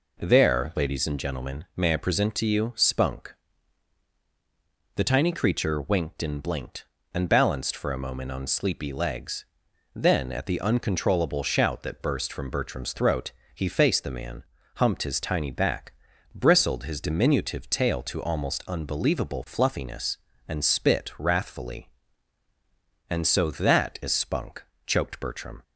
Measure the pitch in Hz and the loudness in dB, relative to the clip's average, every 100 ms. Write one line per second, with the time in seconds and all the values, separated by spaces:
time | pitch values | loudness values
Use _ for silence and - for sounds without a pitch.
0 | _ _ 87 127 107 62 69 78 71 67 | _ _ 4 6 6 4 0 0 0 0
1 | 78 71 69 65 65 69 - - 87 80 | -2 -2 -4 -4 -6 -8 -8 -2 0 2
2 | - 85 104 - 110 104 113 - - - | 0 0 0 0 0 0 -2 0 0 2
3 | 87 58 - - _ _ _ _ _ _ | 0 0 -14 -20 _ _ _ _ _ _
4 | _ _ _ _ _ _ _ _ _ - | _ _ _ _ _ _ _ _ _ -2
5 | 98 131 165 170 107 80 82 76 71 98 | 2 4 4 2 0 2 0 -2 0 0
6 | 80 - 80 73 78 78 57 - - _ | 0 -4 -4 -2 -2 -4 -6 -16 -20 _
7 | _ 90 90 120 127 71 - - 73 65 | _ -2 4 4 4 2 -4 -4 -4 -4
8 | 65 65 65 67 65 - 98 - 73 67 | -4 -4 -6 -6 -4 -2 -2 -2 -4 -2
9 | 82 62 64 - - _ _ _ _ 110 | -2 -4 -8 -12 -12 _ _ _ _ 0
10 | 156 113 64 62 - 90 101 120 - 92 | 2 4 0 -4 -2 -2 2 2 2 0
11 | 110 92 78 71 69 - 110 64 76 - | 2 2 2 0 0 2 2 0 -8 -4
12 | 80 69 - - 67 71 67 64 62 - | -4 -4 -4 -6 -4 -4 -4 -6 -8 0
13 | 120 67 - - _ - 92 - 147 - | 2 2 -4 -16 _ -2 0 4 2 2
14 | - 64 58 57 - _ _ - 120 90 | -4 -6 -8 -12 -16 _ _ 2 2 2
15 | - - - 90 71 64 92 55 - - | -2 -4 -2 -2 -2 0 -2 -2 -10 -20
16 | _ _ _ 95 131 175 - 65 78 76 | _ _ _ 2 4 6 2 -2 -4 -4
17 | - 80 131 139 - 69 - - 127 67 | -2 2 4 4 0 -8 -6 0 0 0
18 | - 82 - 80 71 - - 87 73 76 | -4 -6 -2 -2 -2 -4 -4 -4 -2 0
19 | 117 160 78 67 - - 131 - 64 55 | 2 2 -2 -4 -4 0 0 0 -8 -6
20 | - - _ _ - 78 - - 143 98 | -8 -8 _ _ -6 -2 0 2 2 2
21 | - - 82 87 - - 62 57 - _ | -2 -2 2 2 0 -10 -8 -10 -12 _
22 | _ _ _ _ _ _ _ _ _ _ | _ _ _ _ _ _ _ _ _ _
23 | _ 85 80 - 82 - 98 160 76 - | _ -2 2 2 0 2 2 2 0 -8
24 | - - - 65 55 - _ _ - 92 | -4 -4 -2 -6 -6 -14 _ _ -2 0
25 | 76 - 65 - - 55 _ | 0 -6 -8 -8 -12 -14 _